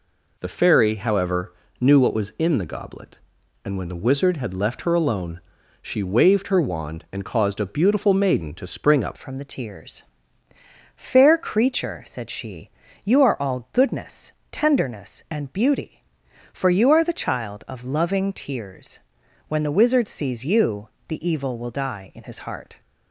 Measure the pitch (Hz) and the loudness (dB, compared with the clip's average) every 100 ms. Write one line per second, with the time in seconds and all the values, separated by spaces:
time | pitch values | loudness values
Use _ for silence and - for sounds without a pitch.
0 | _ _ _ _ 92 - 180 147 110 107 | _ _ _ _ -12 2 4 6 4 2
1 | 107 104 90 90 92 _ _ _ 127 143 | 0 0 0 -2 -4 _ _ _ 4 6
2 | 127 110 101 - 165 135 78 65 - - | 6 0 -4 -2 0 0 -2 -8 -10 -14
3 | - - _ _ _ _ 98 98 87 85 | -16 -20 _ _ _ _ -6 -6 -4 -2
4 | 107 143 185 165 117 92 104 - 170 170 | 0 2 2 0 -4 -2 -2 -2 0 2
5 | 151 101 87 85 _ _ _ _ - 113 | 2 0 -4 -8 _ _ _ _ -8 -4
6 | 95 104 170 196 - 190 120 82 76 80 | 0 4 4 4 2 0 0 -2 -4 -8
7 | - 98 95 117 101 101 98 143 185 208 | -8 -8 -2 0 0 0 -4 0 0 2
8 | 208 190 196 123 78 73 - - 147 147 | 2 2 2 0 -2 -8 -10 -2 2 2
9 | 87 - - 135 139 - 113 90 - - | 0 -8 -10 -10 -6 -6 -6 -10 -12 -14
10 | - _ _ _ _ _ - - _ _ | -14 _ _ _ _ _ -20 -20 _ _
11 | - 254 277 320 - 214 254 - 113 90 | 2 6 6 4 0 0 0 0 -6 -10
12 | - - 117 - 113 87 - _ _ - | -12 -10 -8 -8 -8 -12 -14 _ _ -10
13 | - 262 247 - 139 127 - - 262 139 | 0 4 4 2 -2 -4 -2 2 2 0
14 | - - - _ _ - 302 269 135 107 | -6 -10 -10 _ _ -2 2 2 0 -6
15 | 101 - _ 151 139 185 254 240 104 _ | -10 -10 _ -6 -6 0 0 0 -4 _
16 | _ _ _ _ - - 185 180 247 311 | _ _ _ _ -20 -2 2 4 4 4
17 | 330 - - 123 110 104 - 127 127 147 | 2 -2 -2 -4 -4 -10 -10 -10 -4 -2
18 | 165 196 196 - - 131 98 92 - - | 0 0 -2 -4 -6 -8 -8 -12 -14 -16
19 | _ _ _ _ _ 156 151 156 233 247 | _ _ _ _ _ -2 0 4 4 4
20 | 220 - 139 117 131 220 151 104 107 _ | 0 -2 -2 -2 0 2 2 -2 -10 _
21 | - 156 175 156 135 117 120 135 135 104 | -10 -4 -2 -2 -2 -4 -6 -4 -6 -6
22 | 95 - 113 117 - 87 - - _ _ | -12 -14 -8 -8 -6 -10 -12 -20 _ _
23 | _ | _